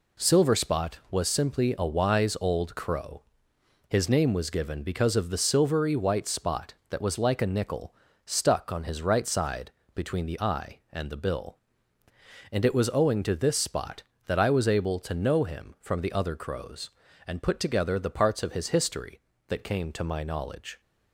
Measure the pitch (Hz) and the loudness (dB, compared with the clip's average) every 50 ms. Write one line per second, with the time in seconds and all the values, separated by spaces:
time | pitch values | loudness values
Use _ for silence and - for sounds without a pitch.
0 | _ _ _ - - - 160 185 180 139 113 - - - 82 80 82 85 - - | _ _ _ -2 2 4 6 6 6 6 4 2 2 0 0 0 0 -4 -8 -14
1 | _ _ - 95 87 - - - 147 139 135 - 123 123 - - 87 80 76 85 | _ _ 0 0 0 2 0 0 0 0 0 0 0 0 0 0 -2 0 2 2
2 | 90 98 107 107 110 107 - - 92 92 87 85 87 85 - - - - 85 73 | 2 4 4 4 2 2 0 0 0 0 2 0 -2 -4 -6 -8 -4 -4 -4 -4
3 | - - - - _ _ _ _ _ _ _ _ _ _ _ _ _ _ - 98 | -4 -10 -16 -16 _ _ _ _ _ _ _ _ _ _ _ _ _ _ 0 2
4 | 87 87 123 147 160 135 101 90 80 78 - 85 78 71 76 73 73 92 90 - | 2 4 2 4 4 4 2 0 -2 -2 -2 -4 -4 -2 -6 -6 -6 -6 -2 0
5 | 117 117 98 113 90 85 92 92 - - - 139 151 139 156 156 151 156 151 127 | 0 2 2 0 0 0 -2 -2 0 2 4 2 2 4 2 0 0 0 0 2
6 | 95 95 104 104 - - - - - 87 76 62 - - - _ _ _ - - | 2 2 0 0 -2 -4 -8 -4 -2 -2 -2 -2 -6 -12 -20 _ _ _ -6 -2
7 | 101 101 - - 113 123 131 - 120 95 92 104 98 - - 64 - - _ _ | -2 -2 -2 0 0 0 2 0 0 0 0 -2 -2 -2 -6 -8 -8 -12 _ _
8 | _ _ _ _ _ - - - - 147 107 - - - 92 85 78 80 80 78 | _ _ _ _ _ -4 -4 2 2 2 2 2 0 -6 -6 -4 -4 -6 -6 -2
9 | 80 92 107 120 120 - - 95 82 71 65 62 64 - _ _ _ _ _ - | 0 2 2 2 2 0 -2 -2 -2 -2 -4 -8 -10 -14 _ _ _ _ _ -8
10 | 85 - - 90 85 80 82 - 107 110 82 - 80 - - _ _ _ - 80 | -6 -4 -4 -4 -2 -4 -4 -2 -2 -2 -2 -2 -6 -10 -18 _ _ _ -8 -8
11 | 76 71 71 71 - 95 87 60 50 - - _ _ _ _ _ _ _ _ _ | -6 -6 -6 -4 -2 -2 -2 -2 -6 -10 -18 _ _ _ _ _ _ _ _ _
12 | _ _ _ _ - - - - - - - 104 104 123 - 127 117 - - 135 | _ _ _ _ -20 -20 -20 -20 -16 -4 -2 2 2 4 4 4 2 4 4 4
13 | 160 151 117 104 95 107 92 80 127 147 147 - - - - 71 - - - - | 4 4 4 2 2 0 0 2 2 2 2 0 -2 -2 -2 -6 -6 -6 -12 -16
14 | - _ _ _ _ - 90 87 101 127 139 135 110 113 104 104 92 95 92 90 | -20 _ _ _ _ 0 2 4 4 4 4 4 4 4 4 4 2 0 -2 -2
15 | - - 92 85 92 123 151 165 139 87 82 - - 101 - _ - - 98 87 | -4 -4 -4 0 0 2 2 2 0 -2 -6 -10 -12 -16 -20 _ -6 -4 -2 -2
16 | 85 98 - 98 90 87 78 73 - - 67 - - - - - - - _ _ | -2 0 0 0 0 -2 -4 -6 -6 -8 -8 -8 -8 -12 -12 -14 -14 -14 _ _
17 | _ _ - - - - 87 87 - - 180 - - 151 127 101 87 87 92 98 | _ _ -20 -16 -10 -8 -8 -2 -2 -2 -2 0 -2 0 2 2 2 2 0 0
18 | 90 90 - - 107 107 107 - - 87 - 92 85 - - 170 - - - - | -2 -4 2 2 2 2 4 0 -6 -4 -4 -6 -2 2 2 2 2 0 -4 -8
19 | - - - _ _ _ _ _ _ _ 90 - - - 104 95 85 78 78 - | -10 -10 -16 _ _ _ _ _ _ _ -6 -6 -4 -4 -4 -2 -2 -4 -4 -4
20 | 87 82 80 78 76 78 80 78 67 65 - - _ - - _ _ _ _ _ | -4 -2 -2 -4 -4 -4 -4 -4 -4 -6 -10 -12 _ -16 -16 _ _ _ _ _
21 | _ _ | _ _